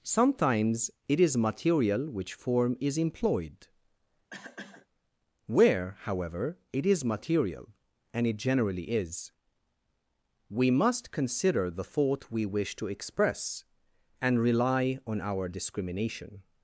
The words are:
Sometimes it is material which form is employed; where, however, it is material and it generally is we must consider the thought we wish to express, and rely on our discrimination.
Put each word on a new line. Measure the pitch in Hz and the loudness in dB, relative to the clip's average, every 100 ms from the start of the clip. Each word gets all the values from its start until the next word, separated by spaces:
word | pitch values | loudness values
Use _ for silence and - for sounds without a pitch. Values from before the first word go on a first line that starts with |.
Sometimes | - - 254 269 143 110 110 113 - _ - | 0 4 4 4 2 4 2 0 -4 _ -2
it | 151 | 4
is | 170 127 | 4 4
material | 110 - 165 165 107 104 151 | 0 0 0 2 2 0 -2
which | 107 92 | -6 -6
form | - - 123 123 123 | -6 0 2 2 0
is | 143 143 | -2 0
employed; | 165 - 226 113 78 - - _ _ _ _ _ _ - - - - - _ _ _ _ _ _ - | -2 0 0 0 -4 -14 -20 _ _ _ _ _ _ -16 -16 -18 -18 -20 _ _ _ _ _ _ -2
where, | 123 226 101 92 - | 6 6 4 -2 -8
however, | - 92 87 85 131 180 _ | -4 -4 -4 -4 -6 -6 _
it | 131 | -2
is | 170 185 | 0 0
material | 127 107 - 165 104 67 - _ _ _ _ | 0 -2 0 0 0 -4 -14 _ _ _ _
and | 117 | -2
it | 120 107 | -2 0
generally | 127 131 104 92 80 | 0 2 0 -2 -2
is | 113 87 85 - _ _ _ _ _ _ _ _ _ _ _ _ | -2 -2 -8 -12 _ _ _ _ _ _ _ _ _ _ _ _
we | 107 127 | 2 4
must | 131 220 240 - | 4 4 0 -6
consider | - 131 - 190 131 90 | -4 -2 0 0 2 -2
the | 87 | -4
thought | - - 139 135 - | -4 0 0 0 -4
we | 113 | -4
wish | 104 104 98 | 0 -2 -2
to | - 101 | -4 -6
express, | 101 - - 196 - - - _ _ _ _ _ _ | -6 -6 0 0 0 -8 -10 _ _ _ _ _ _
and | 127 123 | 0 2
rely | 117 117 127 131 131 131 - | 4 2 2 0 0 -4 -6
on | 107 | -6
our | 95 98 92 | -4 -4 -4
discrimination. | 90 - - 92 90 117 - - 101 _ _ | -6 -6 -6 -4 -2 -4 -6 -14 -18 _ _